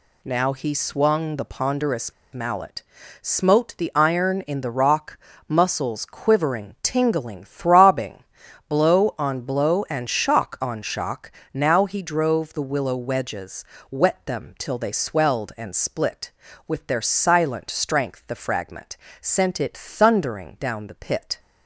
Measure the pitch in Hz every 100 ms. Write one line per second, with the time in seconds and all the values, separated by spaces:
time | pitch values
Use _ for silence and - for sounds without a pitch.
0 | _ _ 131 123 131 135 151 147 - 143
1 | 147 156 160 147 120 - 135 143 147 117
2 | - _ _ 127 120 101 - - _ -
3 | - - - - 190 208 - - 170 147
4 | 156 175 185 190 165 139 131 120 135 151
5 | - - - - _ 156 180 - 131 107
6 | - - - 220 151 120 104 - - 254
7 | 247 170 117 95 92 - 170 175 196 147
8 | 101 - _ _ - - _ 151 156 180
9 | 208 - 143 131 123 135 147 180 - 143
10 | 123 - - 294 - - 131 113 - -
11 | 92 127 - - - 135 147 175 196 202
12 | 175 151 160 160 156 - 135 143 135 127
13 | 123 131 127 104 95 - - - - 135
14 | 180 - - 120 69 - - 123 113 -
15 | - 156 156 123 104 - 110 - - -
16 | 147 - - _ - - - 156 - 120
17 | - - - 175 156 113 - - - 151
18 | 113 - - 120 - 98 87 82 - -
19 | - - - - 185 - 139 - - -
20 | 220 220 143 104 82 - 131 110 104 101
21 | - 135 _ - _ _